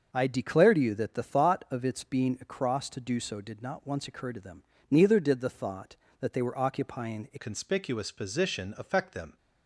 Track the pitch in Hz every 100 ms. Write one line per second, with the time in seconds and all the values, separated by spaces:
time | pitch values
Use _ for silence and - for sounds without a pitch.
0 | _ 127 131 123 - 156 202 180 120 101
1 | 107 - - 139 160 185 - 127 127 -
2 | - 131 127 127 - - 127 135 - -
3 | 120 120 - 104 104 107 123 - 135 143
4 | - - 127 113 95 85 _ _ _ 147
5 | 196 220 143 131 123 - 107 95 101 -
6 | _ _ 135 135 123 135 131 - 131 -
7 | 117 110 104 - 98 95 - 196 190 117
8 | 98 - 101 117 185 - 95 113 - 190
9 | 190 - 80 _ _ _